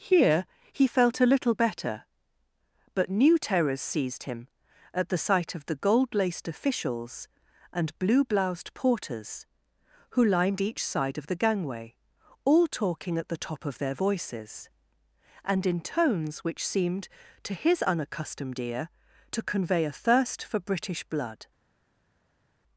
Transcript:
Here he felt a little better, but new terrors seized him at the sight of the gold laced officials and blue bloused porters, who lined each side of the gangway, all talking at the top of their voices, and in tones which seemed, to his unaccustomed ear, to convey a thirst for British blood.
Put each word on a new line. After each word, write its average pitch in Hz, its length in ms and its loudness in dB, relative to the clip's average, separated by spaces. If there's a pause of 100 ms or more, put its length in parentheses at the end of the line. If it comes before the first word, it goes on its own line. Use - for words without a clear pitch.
Here 190 440 4 (260)
he 269 140 4
felt 240 340 2
a 254 60 6
little 247 260 2
better, 139 520 -2 (920)
but 185 120 2
new 262 300 6
terrors 156 440 0
seized 131 420 -2
him 120 240 -8 (480)
at 180 140 -2
the 180 80 0
sight 180 360 2
of 151 140 -8
the 151 80 -2
gold 226 400 2
laced 185 320 -2
officials 120 800 -4 (440)
and 160 280 -4
blue 247 260 4
bloused 185 480 -2
porters, - 720 -2 (720)
who 247 80 6
lined 190 340 2
each 208 240 -2
side 139 360 -2
of 143 80 -12
the 180 80 -2
gangway, 156 640 -2 (480)
all 330 200 6
talking 175 540 -2
at - 100 -8
the 165 140 -4
top - 200 -8
of 139 140 -4
their 139 160 -4
voices, 175 800 -4 (720)
and 190 220 0
in 175 120 0
tones 175 600 0
which - 260 -4
seemed, 180 420 0 (360)
to - 100 -6
his 339 300 0
unaccustomed 143 760 -4
ear, 120 300 -4 (400)
to - 140 -4
convey 175 420 0
a 151 60 -4
thirst 247 520 0
for - 160 -4
British 180 440 -4
blood. 120 420 -6 (1300)